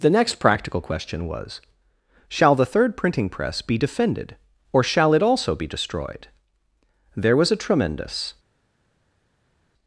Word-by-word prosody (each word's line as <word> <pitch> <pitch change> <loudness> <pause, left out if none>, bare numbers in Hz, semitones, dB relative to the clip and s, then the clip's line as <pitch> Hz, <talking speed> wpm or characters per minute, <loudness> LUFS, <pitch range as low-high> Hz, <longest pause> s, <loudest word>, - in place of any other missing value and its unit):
The 155 +7 +5
next 235 0 +2
practical 105 -1 +1
question 85 +2 -7
was, 80 - -10 0.7
Shall 145 0 +5
the 130 -1 +3
third 220 - +1
printing 170 - -1
press - - -6
be 115 - -2
defended, 145 - -2 0.4
or 130 - +5
shall 155 +4 +3
it 155 - +5
also 255 +4 +2
be 80 -2 -7
destroyed? - - -7 0.9
There 110 +4 +3
was 170 +7 +4
a - - +4
tremendous - - -2
150 Hz, 135 wpm, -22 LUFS, -, 0.9 s, The